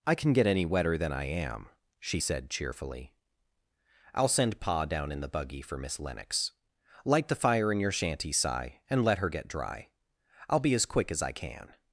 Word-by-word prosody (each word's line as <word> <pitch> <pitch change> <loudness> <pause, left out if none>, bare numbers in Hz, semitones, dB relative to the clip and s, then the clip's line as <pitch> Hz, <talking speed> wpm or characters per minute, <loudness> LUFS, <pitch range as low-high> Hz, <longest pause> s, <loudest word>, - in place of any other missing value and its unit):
"I 160 - +6
can 150 -3 +3
get 125 -4 +6
any 95 -3 +4
wetter 85 -1 +2
than 80 -3 -2
I 70 +1 -4
am," 75 -2 -5 0.3
she - - -2
said 65 0 -1
cheerfully. 65 -2 -7 1.0
"I'll 130 +1 +4
send 120 -5 +3
Pa 80 - 0
down 75 -1 -3
in 70 -1 -6
the 70 - -7
buggy 70 -2 -6
for 70 - -9
Miss 70 +3 -6
Lennox. 70 -4 -2 0.5
Light 150 +2 +4
the 155 - +2
fire 115 -4 +3
in 100 - 0
your 100 0 +1
shanty, 85 -5 -2
Si, - - +1
and 130 -3 +3
let 105 -3 +4
her 90 -2 0
get - - -7
dry. - - -7 0.6
I'll 155 - +5
be 145 -5 +3
as 115 - +5
quick - - 0
as - - 0
I - - -2
can." - - -11
85 Hz, 200 wpm, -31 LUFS, 70-120 Hz, 1.0 s, I